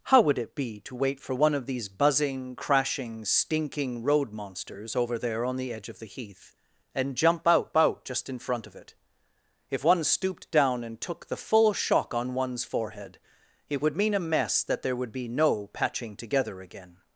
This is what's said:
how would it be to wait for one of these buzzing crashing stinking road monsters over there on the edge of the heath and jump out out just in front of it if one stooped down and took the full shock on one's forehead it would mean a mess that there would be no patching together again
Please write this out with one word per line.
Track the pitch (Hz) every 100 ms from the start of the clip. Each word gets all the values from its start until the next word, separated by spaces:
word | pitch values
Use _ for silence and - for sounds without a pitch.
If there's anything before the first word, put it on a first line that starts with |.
how | - 262
would | 160 131
it | 110
be | - 127 104
to | -
wait | 127 135 135
for | -
one | 131 151
of | 143 123
these | 127 101
buzzing | - 143 139 143 131 127
crashing | 127 - 135 131 - 120 113
stinking | 107 - - 160 151 - 135 120
road | 120 147 127
monsters | 107 101 92 - 101 113
over | 127 117 120
there | 123 113
on | 123 131
the | 127
edge | 110 101
of | 107
the |
heath | 110 - 107 95 - _ _ _ _
and | 135 135
jump | 131 160 170 175
out | 165 110 156
out | 151 101
just | - 123 -
in | 127
front | - 120 104
of | 92
it | 101 _ _ _ _ _ _ _ _
if | 135
one | 151 180
stooped | 147 - 190 180 -
down | 156 135 123
and | 117 113
took | - - -
the | 123
full | - 220 220
shock | 196 - 170 -
on | 120 123
one's | 127 131 123
forehead | - 123 107 104 98 - _ _ _ _ _
it | 139
would | 151 151
mean | 214
a | 202
mess | 165 156 110 -
that | - 127
there | 131 123
would | 123
be | 127 120
no | 127 156 110 101
patching | - 131 - 117 101
together | 113 135 127 95
again | 92 104 90 87 _